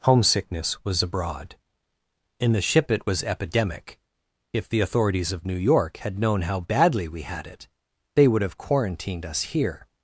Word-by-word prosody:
Homesickness 100 -9 +3
was 95 -3 +1
abroad 90 -3 -6 0.8
in 120 -1 +3
the 105 - +1
ship 155 - +3
it 110 -1 -1
was 95 -6 0
epidemic. 90 -2 -3 0.5
If - - -2
the 115 - 0
authorities 95 -3 +1
of 85 - -10
New 95 -1 -4
York 90 - +2
had 100 -1 -7
known 105 -2 +1
how 90 +3 -2
badly 110 - +2
we 80 +1 -10
had 75 - -9
it, - - -17 0.5
they 145 -1 +9
would 110 -4 +4
have 95 -5 -3
quarantined 95 - -3
us 75 -1 -1
here. - - -3
95 Hz, 165 wpm, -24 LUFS, 85-110 Hz, 0.8 s, they